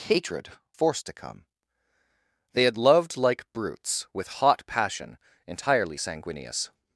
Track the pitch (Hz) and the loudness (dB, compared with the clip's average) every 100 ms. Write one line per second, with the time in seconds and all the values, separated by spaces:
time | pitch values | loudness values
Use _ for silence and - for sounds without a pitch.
0 | - 180 - 80 - - _ _ 160 - | 0 -2 0 -10 -10 -20 _ _ -2 -2
1 | - - 64 50 _ _ _ _ _ _ | -10 -16 -16 -18 _ _ _ _ _ _
2 | _ _ _ _ _ 117 123 110 123 165 | _ _ _ _ _ 2 2 4 6 6
3 | 165 - 127 123 - 113 101 - - - | 4 0 0 0 -8 -8 -6 -8 -8 -8
4 | - 95 92 - 135 - - 117 104 - | -6 -8 -8 2 2 2 -2 -2 -2 -4
5 | 64 - _ _ - 87 - 131 90 76 | -14 -18 _ _ -16 -6 0 2 0 -6
6 | - 78 87 73 60 - - _ _ | -8 -8 -10 -12 -10 -10 -10 _ _